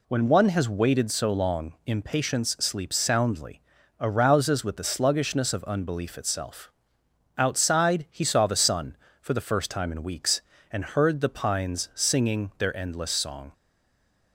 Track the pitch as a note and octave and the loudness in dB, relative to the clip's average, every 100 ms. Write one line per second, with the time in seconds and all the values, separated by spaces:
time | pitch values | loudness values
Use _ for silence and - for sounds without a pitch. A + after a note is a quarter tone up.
0 | _ A#2+ A#2 E3+ G#3+ E3+ A#2+ G2 A#2+ B2+ | _ 0 4 6 6 2 0 2 2 2
1 | A2 - A2 G2 F#2 E2+ D#2+ - - G#2+ | 0 0 0 2 0 -2 -6 -10 -4 -4
2 | - D#3 C#3+ B2+ A2+ - - G#2+ F2+ - | -2 -4 -2 -2 -2 -4 -4 -4 -4 -4
3 | - A#2 A#2+ F2+ B1+ - _ _ _ _ | 0 2 2 -2 -8 -16 _ _ _ _
4 | A#2 G#2+ B2+ D3 C#3 C#3 G#2+ F#2 F2 - | 0 4 6 6 4 0 -2 -4 -6 2
5 | B2+ D3 C#3 C#3 B2+ G2+ - G2+ F2+ F2 | 2 2 -2 -2 -2 -4 -4 -4 -4 -6
6 | F2 - - - D2 - - _ _ _ | -6 -6 -6 -6 -8 -12 -20 _ _ _
7 | _ _ _ - C3 - - D#3+ E3+ F3 | _ _ _ -2 0 0 2 4 4 2
8 | D3 - E3 B2 G#2 G2 - F2+ C#2 - | -4 -4 2 4 4 4 2 0 -4 -14
9 | _ _ - A#2+ - G#2 - G2 F2 D#2+ | _ _ -4 -4 0 -2 -2 -4 -4 -4
10 | E2+ E2+ - - _ _ _ G#2 F#2+ - | -6 -6 -2 -2 _ _ _ -8 -2 2
11 | D#3 D3+ C3+ - A2 G2 F#2 F2 - - | 2 2 -2 0 0 0 -2 -4 -8 -4
12 | - C#3+ A2+ G#2+ G2+ _ G2 - F2+ E2+ | 0 2 2 0 -4 _ -4 -2 -8 -6
13 | E2 - - C#2 C#2 _ _ _ _ _ | -4 -4 -6 -10 -14 _ _ _ _ _
14 | _ _ _ | _ _ _